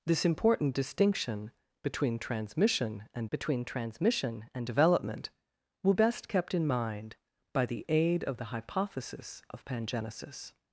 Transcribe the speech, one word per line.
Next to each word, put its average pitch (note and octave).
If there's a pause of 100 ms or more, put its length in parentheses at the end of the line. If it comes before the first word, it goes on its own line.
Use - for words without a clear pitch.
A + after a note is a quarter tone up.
This E3
important E3
distinction C3 (320)
between B2
transmission A2
and A#2
between B2
transmission A#2
and B2
development A#2+ (540)
will F#3+
best A3
kept -
in E3
mind A2+ (360)
by B2+
the A#2
aid E3
of B2+
the A#2
hypothesis -
of -
pangenesis. A#2 (180)